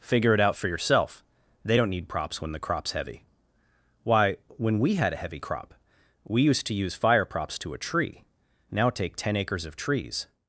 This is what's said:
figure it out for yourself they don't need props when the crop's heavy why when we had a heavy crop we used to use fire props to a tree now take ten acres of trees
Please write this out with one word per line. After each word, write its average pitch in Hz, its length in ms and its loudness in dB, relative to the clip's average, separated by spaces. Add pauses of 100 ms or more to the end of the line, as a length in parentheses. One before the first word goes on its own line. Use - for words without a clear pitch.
figure 117 320 4
it 104 80 4
out 101 160 4
for - 100 -4
yourself 87 560 0 (400)
they 110 140 2
don't 117 140 2
need 87 180 -6
props 78 340 -6
when 80 100 -6
the 78 60 -6
crop's - 340 -4
heavy 69 340 -8 (760)
why 107 360 2 (100)
when 110 320 0
we 185 160 2
had 101 180 0
a 73 40 -8
heavy 85 200 -10
crop - 380 -8 (480)
we 117 180 2
used 147 240 4
to 110 80 -4
use 98 220 -2
fire 113 300 4
props - 340 -6
to - 140 -8
a - 40 -10
tree - 460 -4 (480)
now 113 180 2
take 90 260 -4
ten 104 200 -2
acres 95 300 -2
of 76 100 -12
trees 92 520 -4 (220)